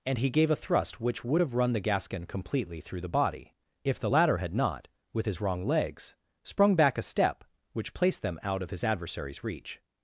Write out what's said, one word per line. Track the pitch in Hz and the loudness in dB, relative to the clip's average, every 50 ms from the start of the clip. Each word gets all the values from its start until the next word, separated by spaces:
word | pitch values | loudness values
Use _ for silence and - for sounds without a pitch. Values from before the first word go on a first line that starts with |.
| _ | _
And | 135 135 | -2 0
he | 110 120 135 | 2 0 2
gave | 127 151 160 151 | 4 4 4 4
a | 156 | 2
thrust | - - - 180 117 85 - - - | 0 0 2 2 2 2 0 -6 -2
which | 110 120 117 - - | -2 -2 -2 -2 -2
would | 120 143 170 | 0 2 2
have | 175 135 120 | 2 2 2
run | 123 123 123 120 | 2 2 2 2
the | 110 | 2
Gascon | 92 104 101 98 - - - 87 85 | 2 2 2 2 0 -4 -6 -8 -6
completely | - - 98 90 - - 139 101 80 85 80 | -4 -6 -6 -4 0 -2 -2 -2 -2 -6 -10
through | - - - 90 | -8 -8 -6 -6
the | 85 87 | -4 -2
body, | 85 139 139 95 73 67 64 - _ _ _ _ _ _ _ | 0 0 0 0 -2 -6 -14 -18 _ _ _ _ _ _ _
if | 139 127 - | -4 -2 0
the | - 104 | 0 2
latter | 123 151 175 160 107 85 | 4 4 4 4 2 0
had | 90 82 87 | 0 -2 0
not, | 117 135 98 73 60 - - _ _ _ _ | 0 0 0 -2 -6 -12 -20 _ _ _ _
with | - 113 110 | -4 -2 -2
his | 110 90 82 | -2 -2 -2
wrong | 104 98 92 90 90 | -2 -2 -2 -2 -2
legs, | 110 156 160 98 76 73 - - - - _ _ _ _ _ | 0 0 0 0 -2 -4 -8 -10 -10 -10 _ _ _ _ _
sprung | _ - - - 202 208 190 | _ -8 2 4 4 6 6
back | 160 151 139 - - | 6 4 4 4 0
a | |
step, | - - - - 180 92 - _ - _ _ _ _ _ | -2 -2 2 2 2 2 0 _ -18 _ _ _ _ _
which | _ 117 104 - _ | _ -6 -6 -6 _
placed | - 180 185 - - | 0 2 2 2 0
them | - 101 82 - | -2 -4 -4 -2
out | - 101 98 95 | -2 -2 -2 -2
of | 92 82 | -2 -4
his | - 85 - | -4 -2 0
adversary's | 110 110 85 85 82 - - 73 69 69 - - | 0 0 -2 -2 -6 -4 -4 -6 -6 -8 -6 -6
reach. | 113 87 71 _ - - - _ _ _ _ | -6 -6 -6 _ -14 -14 -14 _ _ _ _